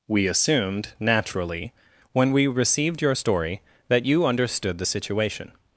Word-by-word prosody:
We 105 Hz, -2 st, +1 dB
assumed, 100 Hz, -, +1 dB
naturally, 95 Hz, -6 st, -2 dB, 0.4 s
when 130 Hz, +1 st, +2 dB
we 140 Hz, +1 st, +3 dB
received 145 Hz, +6 st, +1 dB
your 140 Hz, -3 st, +2 dB
story, 90 Hz, -7 st, -2 dB, 0.3 s
that 120 Hz, 0 st, +2 dB
you 155 Hz, +5 st, +3 dB
understood 120 Hz, -7 st, -1 dB
the 90 Hz, -, -6 dB
situation. 105 Hz, +1 st, -3 dB
115 Hz, 135 wpm, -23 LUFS, 95-135 Hz, 0.4 s, we